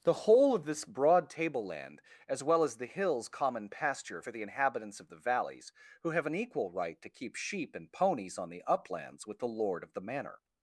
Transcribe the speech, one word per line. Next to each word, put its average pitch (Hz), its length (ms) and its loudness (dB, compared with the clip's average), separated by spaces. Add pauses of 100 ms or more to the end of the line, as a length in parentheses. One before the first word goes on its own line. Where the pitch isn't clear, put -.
The - 220 2
whole 254 300 8
of 160 100 -2
this 151 180 -4
broad 147 460 4
tableland, 92 720 -6 (260)
as 135 160 -4
well 165 200 6
as 120 140 0
the 123 100 -6
hills, 139 420 -2
common 120 400 -2
pasture 131 540 -4
for 123 100 -10
the 110 120 -8
inhabitants 113 580 -2
of 87 80 -18
the 82 100 -18
valleys, 80 540 -2 (300)
who 165 80 -2
have 156 140 0
an 156 120 -2
equal 151 340 -4
right 85 300 -6
to 101 80 -16
keep - 260 -12
sheep - 400 -6
and - 160 -12
ponies 131 480 -2
on 90 100 -8
the 87 140 -12
uplands 80 640 -4
with 104 140 -12
the 123 80 -4
lord 104 340 -2
of 82 120 -18
the 98 60 -6
manor. 110 380 -8 (240)